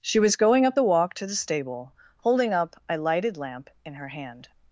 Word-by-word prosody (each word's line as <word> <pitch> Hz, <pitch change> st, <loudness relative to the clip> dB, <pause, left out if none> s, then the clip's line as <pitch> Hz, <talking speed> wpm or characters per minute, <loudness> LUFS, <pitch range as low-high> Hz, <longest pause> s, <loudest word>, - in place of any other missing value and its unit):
She 220 Hz, -, +1 dB
was 215 Hz, -1 st, +4 dB
going 240 Hz, +4 st, +4 dB
up 260 Hz, +1 st, 0 dB
the 275 Hz, -, +2 dB
walk 175 Hz, -3 st, +2 dB
to 195 Hz, -, -9 dB
the 200 Hz, -, -7 dB
stable, 135 Hz, -8 st, -5 dB, 0.3 s
holding 240 Hz, -2 st, +1 dB
up 170 Hz, -2 st, -3 dB
a 165 Hz, -, -2 dB
lighted 165 Hz, +7 st, -2 dB
lamp 135 Hz, -2 st, -12 dB, 0.2 s
in 155 Hz, -3 st, -15 dB
her 140 Hz, -1 st, -13 dB
hand. 135 Hz, -4 st, -14 dB
170 Hz, 215 wpm, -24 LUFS, 140-215 Hz, 0.3 s, was